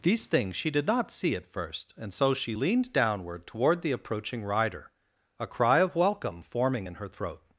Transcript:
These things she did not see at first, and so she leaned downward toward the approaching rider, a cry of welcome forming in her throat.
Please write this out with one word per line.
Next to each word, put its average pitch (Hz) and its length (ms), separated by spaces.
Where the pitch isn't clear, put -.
These 220 240
things 104 300
she - 160
did 147 160
not 240 240
see 143 240
at 90 100
first, - 500
and 107 160
so 135 220
she 120 220
leaned 190 400
downward 95 560
toward 156 340
the 165 80
approaching 113 540
rider, 101 480
a 117 80
cry 127 320
of 180 160
welcome 165 480
forming 123 420
in 90 120
her 101 120
throat. 87 380